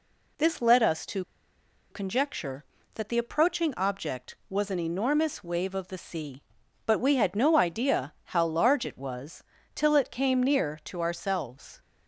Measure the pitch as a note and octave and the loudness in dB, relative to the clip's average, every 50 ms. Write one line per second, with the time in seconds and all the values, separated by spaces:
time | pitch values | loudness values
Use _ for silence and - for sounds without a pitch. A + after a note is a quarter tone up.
0 | _ _ _ _ _ _ _ _ C#4+ E4 E4 - A#3+ A#3 A#3+ B3 A#3 F3 D#3+ - | _ _ _ _ _ _ _ _ 0 0 0 2 4 4 6 6 6 2 2 0
1 | - - - G3 F#3 _ _ _ _ _ _ _ _ _ _ _ _ _ _ - | -6 -6 -6 -6 -6 _ _ _ _ _ _ _ _ _ _ _ _ _ _ -6
2 | G3 F#3+ F#3+ B3 C#4+ C#4+ - - - C#3+ C3 C#3+ - _ _ _ _ _ _ - | -6 -2 0 -2 -2 -2 -4 -8 -8 -8 -8 -8 -12 _ _ _ _ _ _ -8
3 | G#3 - A#3 A#3 A#3 _ - - D#4+ F4+ - - E4+ D#4 - - F#3+ G3+ G3 - | -6 -2 -2 -2 -2 _ 2 2 2 2 2 0 -2 -2 -2 -2 -2 -2 -2 -4
4 | - D#3 C3 B2+ _ - - _ _ _ F#3+ G3+ G#3 F#3+ G3 F3+ E3+ E3 E3+ F#3 | -6 -6 -6 -6 _ -16 -20 _ _ _ -2 -2 -2 0 -2 -2 -2 -2 -2 -2
5 | G#3+ C4 D4+ D4+ D#4+ D4+ - - - E3+ F3 F3 F3+ F#3+ F#3 F#3+ F3+ - F#3+ F3+ | 0 0 2 2 0 0 -4 -8 -8 -4 -2 -2 -2 -2 -4 -6 -6 -6 -12 -12
6 | - - - D#3+ D#3 D3 B2+ D3+ _ _ _ _ _ _ _ _ _ - A3 E3+ | -12 -8 -8 -6 -6 -6 -10 -14 _ _ _ _ _ _ _ _ _ 0 0 2
7 | G#3+ C#4 C#4+ C4 A3 F3 - G3+ B3 D#4 E4 C#4 F#3 F3 E3 G#3+ B3 C#4+ G#3 C#3+ | 4 2 4 4 2 2 2 2 4 4 6 4 4 2 0 -2 0 0 0 0
8 | B2+ D3+ _ _ _ - - F3 E3+ E3 D#3+ D#3+ F#3 B3 C#4+ B3 - D3 - - | -2 -6 _ _ _ -2 0 0 0 2 2 2 4 4 2 2 -2 -8 -8 -8
9 | C3+ C3+ B2 B2 C3+ D#3+ - - _ _ _ _ _ _ _ - D4+ D4+ D4+ D4 | -8 -6 -6 -6 -10 -12 -14 -18 _ _ _ _ _ _ _ -2 0 4 4 2
10 | - - - - C#4 C4 C4 B3+ B3 C4+ C#4+ B3+ F3 D3 D3+ D3+ _ - - F3 | 2 0 -4 -2 0 0 2 2 2 2 2 2 0 -2 -4 -8 _ -10 -6 -2
11 | E3 E3+ E3+ - - G3+ G3 F3+ C#3+ A#2+ B2+ C#3 - - - - _ _ _ _ | -2 -2 -4 -4 -2 -2 -2 -2 -2 -6 -10 -16 -20 -20 -20 -20 _ _ _ _
12 | _ | _